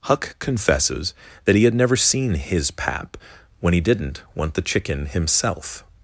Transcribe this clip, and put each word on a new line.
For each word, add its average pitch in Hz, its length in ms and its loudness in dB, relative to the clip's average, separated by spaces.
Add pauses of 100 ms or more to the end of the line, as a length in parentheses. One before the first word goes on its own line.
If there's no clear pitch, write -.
Huck - 340 0
confesses 78 720 0 (320)
that 101 100 6
he 107 100 6
had 117 100 4
never 123 200 4
seen 127 380 0
his 76 380 -2
Pap - 460 -8 (420)
when 87 140 2
he 87 80 4
didn't 78 420 -2 (100)
want 78 200 -4
the - 80 -2
chicken - 440 -4
himself! - 800 -4 (200)